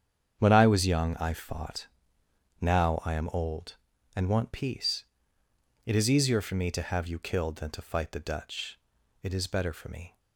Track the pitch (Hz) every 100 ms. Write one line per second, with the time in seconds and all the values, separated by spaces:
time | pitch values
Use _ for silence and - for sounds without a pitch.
0 | _ _ _ _ 104 107 113 101 92 82
1 | 80 82 82 80 - 82 78 - - _
2 | _ _ _ _ _ _ 85 90 85 80
3 | 82 80 80 90 82 80 - - _ _
4 | _ - 92 110 - - 135 - - -
5 | _ _ _ _ _ _ _ _ - 110
6 | 110 139 135 110 - 92 90 85 85 90
7 | 85 82 - 95 80 78 78 - - 85
8 | 76 76 76 78 - - - - _ _
9 | _ _ 95 95 90 98 90 - - 78
10 | 87 _ _